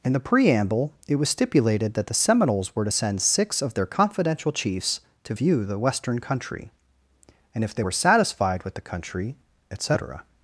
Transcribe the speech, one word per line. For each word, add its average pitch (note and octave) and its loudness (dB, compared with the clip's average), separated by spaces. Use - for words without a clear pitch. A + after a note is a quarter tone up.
In C3 0
the C#3 0
preamble, C3 2
it C#3+ 2
was C#3+ 0
stipulated A2 2
that G#2+ -2
the - -6
Seminoles C#3 2
were G#2+ 0
to G#2 -2
send G2+ -2
six - 0
of C3+ -4
their G2 0
confidential D#3+ 0
chiefs - -4
to A#2 -6
view B2 2
the G2+ -4
western A#2+ -2
country; - -6
and A2+ -4
if G#2+ -4
they A#2+ -4
were G2+ -2
satisfied F#2+ 2
with F#2+ -8
the - -8
country, F#2+ -8
et - -12
cetera. - -4